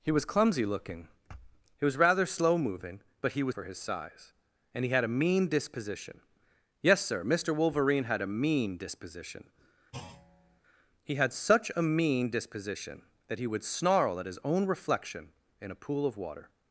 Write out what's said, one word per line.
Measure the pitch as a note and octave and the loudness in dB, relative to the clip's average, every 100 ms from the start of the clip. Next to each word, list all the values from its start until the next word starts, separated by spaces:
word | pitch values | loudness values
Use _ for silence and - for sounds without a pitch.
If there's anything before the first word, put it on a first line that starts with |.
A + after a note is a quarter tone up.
He | - | 2
was | D3+ | 0
clumsy | - G3+ A3 D3+ | 2 4 4 4
looking. | G#2 G2+ - E2+ E2+ _ _ - - - _ _ | 0 -2 -6 -12 -14 _ _ -18 -18 -20 _ _
He | |
was | C#3+ | 0
rather | C3+ E3+ F#3 | 4 4 4
slow | F3+ - E3 F3 | 0 2 2 4
moving, | C3 F2+ F2 F#2+ _ _ | 0 -4 -8 -12 _ _
but | C3+ | -2
he | C#3+ | 0
was | C3 | -2
for | G#2+ | -2
his | G2 F#2 | -8 -10
size. | - F2+ D2+ - - _ _ _ _ | -6 -6 -6 -16 -20 _ _ _ _
And | B2 | -4
he | B2 | 0
had | B2+ | 2
a | A#2 | 2
mean | B2 E3 F#3+ F#3 | 0 2 2 2
disposition. | D3 - B2+ G#2 F#2+ - - _ _ _ _ _ _ | 0 -2 -8 -8 -8 -10 -18 _ _ _ _ _ _
Yes, | D#3+ F#3 | 4 4
Sir, | - G#2 | 2 -2
Mister | F#2 E3 - | 0 0 0
Wolverine | D3+ D#3+ D3 C#3 C#3+ | 2 2 2 2 2
had | A#2 G#2+ | 0 -2
a | F#2+ | -2
mean | G#2 D3+ D3+ G#2+ F2+ | 0 2 2 0 -4
disposition. | F2+ - F2+ E2+ D#2 - - _ _ _ _ B2+ - - - _ _ _ _ _ _ _ | -8 -10 -12 -12 -14 -16 -18 _ _ _ _ -14 -14 -20 -20 _ _ _ _ _ _ _
He | - | -6
had | C#3 C3 | 0 0
such | - - A3 A3+ - | 0 4 4 4 0
a | |
mean | E3 D#3+ D#3+ B2+ B2 | 2 2 4 2 2
disposition | A2 - G#2+ G2+ F#2+ - C#2+ _ _ _ | -2 -4 -8 -6 -8 -8 -14 _ _ _
that | A2 | -6
he | B2 | -2
would | G#2+ | -4
snarl | - - F3 F#3+ B2+ F2+ | -4 -2 2 4 2 -2
at | F#2 | -6
his | F#2 | -6
own | C#3 F3+ G3 | 0 0 0
reflection | F3+ - A#2+ - F2 D#2 _ _ _ | -2 0 -2 -2 -14 -14 _ _ _
in | G2+ | -12
a | F#2 | -10
pool | - C#3+ | -4 -2
of | C#3+ G#2 | -2 -2
water. | E2+ D#2 E2 _ _ | -8 -8 -16 _ _